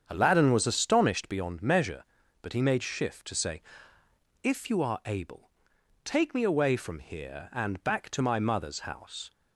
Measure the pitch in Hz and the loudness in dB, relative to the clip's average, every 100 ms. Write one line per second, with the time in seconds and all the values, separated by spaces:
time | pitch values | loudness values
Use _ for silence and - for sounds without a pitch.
0 | _ 87 135 180 139 117 117 - - 233 | _ 2 4 6 6 4 2 -2 2 4
1 | 147 - - 95 87 85 107 180 113 71 | 4 0 -6 -6 -4 -4 2 2 2 -8
2 | - _ _ _ - 117 135 127 - - | -16 _ _ _ -6 0 2 2 -2 -4
3 | 117 - - - 92 78 - - - _ | -6 -6 -8 -4 -4 -6 -14 -20 -20 _
4 | _ _ _ _ 254 269 - 208 135 110 | _ _ _ _ -2 -2 -2 -2 0 -2
5 | - 101 82 - _ _ _ _ _ _ | -4 -6 -6 -14 _ _ _ _ _ _
6 | - 294 311 262 220 147 139 127 - 80 | -2 0 0 0 0 2 2 0 -4 -10
7 | - 82 67 71 90 - 104 95 - 214 | -10 -10 -10 -12 -10 -4 -4 -2 -2 -4
8 | - - 127 113 110 107 80 - - - | -4 -2 0 0 0 -2 -4 -10 -10 -12
9 | - - - _ _ | -14 -16 -16 _ _